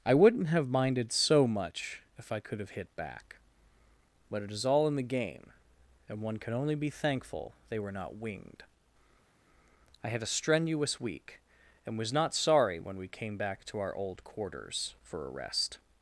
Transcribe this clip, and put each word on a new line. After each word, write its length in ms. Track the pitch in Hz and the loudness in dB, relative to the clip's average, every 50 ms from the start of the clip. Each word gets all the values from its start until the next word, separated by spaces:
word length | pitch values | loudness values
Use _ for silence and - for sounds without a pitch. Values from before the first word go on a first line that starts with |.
| _ | _
I 120 | - 131 | 6 8
wouldn't 320 | 147 190 226 233 247 190 | 10 10 8 8 6 0
have 200 | 151 165 170 143 | 2 2 2 2
minded 460 | 127 127 131 131 131 127 127 120 113 - | 2 2 2 4 4 2 0 0 0 0
so 320 | - - - 156 147 135 | 0 4 6 8 8 8
much 560 | 120 107 101 92 80 - - - - - - - _ _ | 6 4 0 -2 -4 -6 -10 -10 -10 -12 -14 -16 _ _
if 140 | - - - | -20 -8 -6
I 80 | 113 107 | -6 -6
could 200 | - - 120 104 | -4 -6 -6 -6
have 120 | 101 - | -6 -8
hit 160 | - 107 90 - _ | -8 -10 -10 -8 _
back, 380 | - 82 71 60 55 - _ - - _ _ _ _ _ _ _ _ _ _ _ _ _ _ _ _ _ _ | -8 -8 -8 -10 -14 -18 _ -20 -20 _ _ _ _ _ _ _ _ _ _ _ _ _ _ _ _ _ _
but 100 | 107 104 | -6 -6
it 80 | 104 101 | -6 -6
is 160 | 104 104 113 | -6 -2 2
all 220 | 131 139 147 156 | 4 4 4 4
in 80 | 151 147 | 4 2
the 80 | 139 127 | 0 -2
game, 480 | 117 127 127 117 90 65 - - - - - _ _ _ _ - _ _ _ _ - | -2 -2 -2 -2 -4 -6 -12 -18 -20 -20 -20 _ _ _ _ -20 _ _ _ _ -12
and 120 | 110 107 | -8 -6
one 160 | 110 110 110 | -4 -6 -6
can 160 | 107 - 117 113 | -6 -6 -4 -4
only 200 | 123 143 151 151 | -2 0 -2 -2
be 160 | 147 147 147 | -2 -4 -6
thankful 640 | - - - 151 139 127 - - - 78 65 - - _ _ _ | -4 -2 -2 0 0 -2 -4 -8 -10 -10 -10 -10 -14 _ _ _
they 80 | 117 | -6
were 140 | 110 101 101 | -6 -4 -6
not 260 | 98 98 90 64 - | -6 -6 -8 -8 -8
winged. 460 | 107 110 110 98 - - 50 50 - - _ _ _ _ _ _ _ _ _ _ _ _ _ _ _ _ _ _ _ _ _ _ _ _ _ - _ - | -8 -8 -8 -8 -8 -14 -16 -20 -20 -20 _ _ _ _ _ _ _ _ _ _ _ _ _ _ _ _ _ _ _ _ _ _ _ _ _ -20 _ -6
I 60 | 113 | -4
had 120 | 113 117 | -4 -4
a 120 | 110 - - | -4 -4 -4
strenuous 640 | - - - 156 160 165 160 160 151 147 131 - - | -2 2 2 2 2 2 0 0 0 0 -2 -2 -4
week, 400 | 127 110 80 - _ - - - _ _ _ _ - - _ _ _ | -4 -6 -6 -6 _ -18 -20 -20 _ _ _ _ -20 -20 _ _ _
and 120 | 110 113 | -6 -4
was 140 | 110 113 110 | -4 -4 0
not 220 | 131 151 160 147 - | 2 2 0 2 0
sorry 440 | - - 160 156 147 123 98 87 | 0 4 6 6 6 6 4 2
when 200 | 82 - - 95 | -4 -6 -8 -8
we 100 | 95 92 | -8 -8
came 300 | 92 - - 117 107 104 | -10 -8 -8 -6 -6 -4
back 260 | 98 104 101 98 - - | -4 -4 -4 -4 -6 -10
to 140 | - - 107 | -8 -4 -4
our 160 | 98 90 - | -4 -4 -4
old 260 | - 101 95 90 - | -4 -6 -6 -6 -10
quarters 720 | - - - - 104 90 73 65 50 50 - - - - - _ | -16 -14 -8 -6 -6 -6 -6 -12 -12 -8 -8 -8 -8 -8 -12 _
for 240 | _ - - 82 71 | _ -10 -8 -8 -6
a 40 | 67 | -6
rest. 480 | 65 67 62 - - - - - - - _ _ _ _ | -8 -8 -8 -4 -2 -4 -4 -4 -6 -14 _ _ _ _